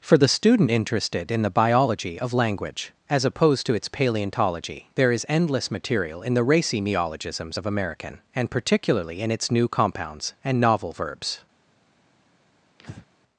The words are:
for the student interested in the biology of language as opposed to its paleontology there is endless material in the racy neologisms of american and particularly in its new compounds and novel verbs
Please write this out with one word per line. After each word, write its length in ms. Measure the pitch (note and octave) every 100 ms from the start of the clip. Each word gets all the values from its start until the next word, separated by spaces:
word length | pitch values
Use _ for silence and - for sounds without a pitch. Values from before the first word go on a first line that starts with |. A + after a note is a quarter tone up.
for 160 | - D3+
the 100 | C3+
student 420 | - G#3+ B3 C3+
interested 640 | A#2 G#2 A2 - F2+ E2+
in 100 | A2+
the 80 | G#2
biology 680 | G#2 A2+ A#2+ C3+ G#2 F#2 E2+
of 140 | B2+
language 580 | B2 A2+ G2+ E2 - - _ _
as 140 | C#3+
opposed 420 | B2+ - D#3+ C3+ -
to 60 |
its 140 | G#2 -
paleontology 1000 | - C3 A2 G2+ - G2+ E2+ - D2 -
there 160 | - B2+
is 140 | A#2 -
endless 420 | D#3 E3+ C3 -
material 500 | G2+ - A2+ D#2+ E2
in 120 | A#2+
the 100 | A#2+
racy 380 | A#2+ E3 - A2
neologisms 760 | G2+ F#2+ E2+ D#2 E2+ D#2 E2+ F#2+
of 100 | G2+
american 540 | G#2 F#2 D#2 - - _
and 160 | C3+ A#2
particularly 720 | B2 - G#3+ - A#2 E2 E2+
in 80 | A2+
its 220 | A2+ -
new 160 | A#2 A#2+
compounds 680 | - G#2+ - D#2+ D#2 - _
and 160 | C#3 B2+
novel 320 | A#2 G#2+ F2
verbs 500 | - D#2+ C#2 - - _ _ _ _ _ _ _ _ _ _ _ _ _ _ - - _ _ _